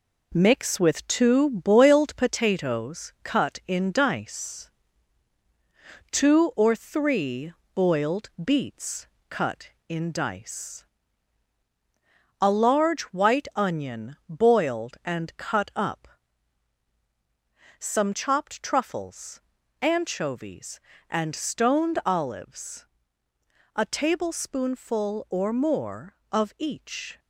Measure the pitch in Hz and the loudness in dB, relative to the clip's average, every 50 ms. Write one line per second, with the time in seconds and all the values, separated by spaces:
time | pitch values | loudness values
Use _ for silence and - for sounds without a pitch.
0 | _ _ _ _ _ _ - 170 185 208 269 _ - - - - 180 160 - - | _ _ _ _ _ _ 2 4 4 4 4 _ 0 -6 0 2 2 2 2 2
1 | - - - - 247 240 247 269 285 302 254 185 - 202 208 233 262 285 285 294 | -6 -8 0 2 4 4 6 4 2 2 -2 -2 2 4 6 8 8 8 8 6
2 | 302 - - - 254 240 - - 240 214 196 170 156 135 120 113 113 127 170 - | 4 0 -2 -2 -2 -2 0 0 0 0 0 0 -2 -4 -4 -4 -4 -8 -12 -14
3 | - - _ _ _ - - 220 156 139 _ - _ - 185 180 190 190 180 269 | -16 -18 _ _ _ 0 2 2 2 2 _ -10 _ -4 -2 -2 -2 0 2 2
4 | 285 254 160 110 107 - - - - - - - - _ _ _ _ _ _ _ | 2 2 0 -4 -8 -12 -12 -12 -12 -12 -14 -16 -18 _ _ _ _ _ _ _
5 | _ _ _ _ _ _ _ _ _ _ _ _ _ _ _ _ _ - - - | _ _ _ _ _ _ _ _ _ _ _ _ _ _ _ _ _ -20 -20 -20
6 | _ _ - - 277 285 294 320 330 330 - - 214 226 226 - - - - 311 | _ _ -2 2 4 6 6 6 4 2 2 2 2 2 2 0 -6 -6 -4 -2
7 | 285 294 269 196 147 131 123 123 143 170 - _ _ _ _ - 185 180 165 147 | 0 0 0 0 0 -2 -4 -6 -8 -12 -14 _ _ _ _ 0 2 4 4 2
8 | 147 151 175 208 - - _ - 165 254 285 277 165 101 _ _ - - - - | 0 -2 -4 -4 -8 -12 _ -8 -2 0 0 0 0 -4 _ _ -12 -10 -10 -12
9 | - _ _ _ _ _ - - 180 120 - _ - - _ _ _ _ 165 160 | -14 _ _ _ _ _ -4 -2 -2 -2 -4 _ -18 -20 _ _ _ _ -6 -4
10 | 165 170 151 170 147 117 92 92 113 - - - - - - - _ _ _ _ | -4 -4 -4 -4 -4 -4 -6 -8 -14 -16 -14 -14 -14 -14 -16 -20 _ _ _ _
11 | _ _ _ _ _ _ _ _ _ _ _ _ _ _ _ _ _ _ _ _ | _ _ _ _ _ _ _ _ _ _ _ _ _ _ _ _ _ _ _ _
12 | _ _ _ _ _ _ _ _ 196 202 202 208 226 240 269 294 311 330 339 - | _ _ _ _ _ _ _ _ 2 2 4 4 4 4 4 4 2 2 0 -4
13 | - - - 180 196 214 247 285 - - _ - 208 185 170 156 143 131 117 113 | -8 -10 -2 2 2 2 2 2 -2 -6 _ -2 -2 -2 -2 -4 -6 -6 -8 -10
14 | 110 117 143 _ _ - 165 - 226 233 240 220 170 135 120 110 113 123 - - | -10 -12 -14 _ _ -18 -2 4 4 6 6 6 2 0 -4 -6 -8 -10 -14 -12
15 | _ 175 175 170 165 160 _ - - - - 208 202 - _ - 175 151 - _ | _ -6 -4 -4 -6 -8 _ -14 -8 -2 -2 -2 -2 -2 _ -4 -4 -4 -6 _
16 | - _ _ _ _ _ _ _ _ _ _ _ _ _ _ _ _ _ _ _ | -18 _ _ _ _ _ _ _ _ _ _ _ _ _ _ _ _ _ _ _
17 | _ _ _ _ _ _ _ _ _ _ _ _ _ - _ _ - - - 220 | _ _ _ _ _ _ _ _ _ _ _ _ _ -20 _ _ -12 -4 -2 0
18 | 202 202 196 - - - 269 294 302 _ - - - - - 269 226 - - 113 | 0 0 -2 -4 0 0 0 0 0 _ -18 -14 -6 0 0 0 0 -2 -10 -10
19 | 95 92 - - - - - - _ _ _ _ _ _ _ _ 240 311 339 339 | -10 -10 -16 -16 -18 -18 -18 -20 _ _ _ _ _ _ _ _ 0 0 0 0
20 | 339 - - - 165 143 127 117 - 101 90 - - - - - _ _ - - | -2 -4 -6 -4 -4 -4 -4 -6 -12 -16 -16 -16 -16 -18 -18 -18 _ _ -20 -20
21 | _ _ - 165 160 156 151 - - - - - 233 247 277 302 330 330 330 - | _ _ -4 -2 -2 -4 -6 -6 -8 -8 -2 2 2 4 4 4 2 0 -2 -2
22 | - 185 185 170 151 127 107 92 98 123 _ - - - - - _ _ _ _ | 0 0 0 0 -2 -4 -6 -10 -12 _ _ -18 -16 -16 -16 -18 _ _ _ _
23 | _ _ _ _ _ _ _ _ _ _ _ _ _ _ _ - 220 _ - - | _ _ _ _ _ _ _ _ _ _ _ _ _ _ _ -4 -2 _ -2 -2
24 | 285 311 349 311 349 330 311 - - - - 269 254 254 262 - - - 233 214 | 0 0 0 0 -2 -4 -4 -6 -10 -6 -4 -4 -2 -2 -4 -6 -6 -4 -2 -2
25 | 208 202 208 214 - _ 190 180 190 214 233 247 277 320 294 180 123 104 98 104 | -2 -2 -4 -6 -6 _ -2 -2 0 0 0 0 2 2 0 0 -2 -6 -8 -12
26 | 139 190 _ _ _ _ - 214 214 208 - _ 302 311 208 - _ - - - | -14 -18 _ _ _ _ 0 0 0 -2 -4 _ -6 -6 -6 -8 _ -12 -12 -12
27 | - - - _ _ | -12 -12 -16 _ _